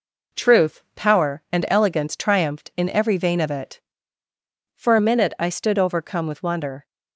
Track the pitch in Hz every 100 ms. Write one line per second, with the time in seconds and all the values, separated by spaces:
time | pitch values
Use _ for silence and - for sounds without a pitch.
0 | _ _ _ - - 226 156 _ _ -
1 | 214 208 147 143 _ 180 - 208 208 160
2 | 147 - - 202 156 147 - - 180 208
3 | 220 190 175 175 156 143 131 - _ _
4 | _ _ _ _ _ _ _ _ - 226
5 | 214 240 185 - 175 - 220 202 185 170
6 | - 185 160 147 175 170 143 135 _ _
7 | _